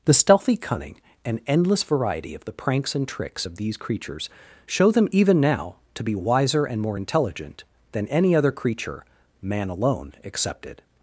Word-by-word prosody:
The 150 - +7
stealthy 200 - +6
cunning, - - -7 0.2
and 115 -1 -4
endless 175 +9 +3
variety 125 - -2
of - - -15
the - - -8
pranks 135 +1 -2
and 135 -1 -2
tricks - - -6
of 90 -1 -9
these 110 +1 -4
creatures - - -7 0.4
show 195 +4 +5
them 220 -3 +4
even 195 -4 +5
now 140 -12 0 0.2
to - - -7
be 110 -1 -2
wiser 130 - +2
and 110 -4 -4
more 105 -2 -3
intelligent 100 -1 -3 0.3
than 105 0 -4
any 175 +5 +3
other 145 -3 +4
creature 115 -3 -5 0.4
man 100 0 -4
alone 70 -5 -2
excepted. - - -5
135 Hz, 170 wpm, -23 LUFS, 105-170 Hz, 0.4 s, The